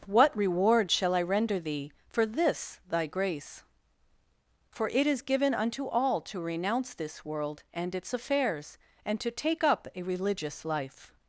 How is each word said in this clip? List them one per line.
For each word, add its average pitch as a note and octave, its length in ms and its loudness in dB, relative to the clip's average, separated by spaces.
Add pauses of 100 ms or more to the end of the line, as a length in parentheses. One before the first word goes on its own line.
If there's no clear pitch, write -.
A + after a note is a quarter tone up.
What G#3 320 6
reward G3+ 540 4
shall F3+ 240 2
I F3+ 80 4
render G3+ 380 0
Thee D3 320 -4 (160)
for A3+ 180 2
this A3+ 640 0
Thy E3 180 0
grace? F3+ 580 -4 (1080)
For A3 180 -2
it C#4 160 2
is C#4+ 160 0
given C4+ 320 2
unto A#3 340 -2
all A#3+ 340 0
to - 180 -8
renounce F3 540 -2
this - 320 -8
world D3+ 380 -4 (100)
and F3 200 -4
its F#3 200 -4
affairs, A#3+ 640 -2 (260)
and G#3+ 160 -2
to A#3+ 100 -2
take D#4+ 340 -2
up C#4 320 2
a F#3 60 -6
religious F3+ 600 -2
life. D3+ 480 -4 (160)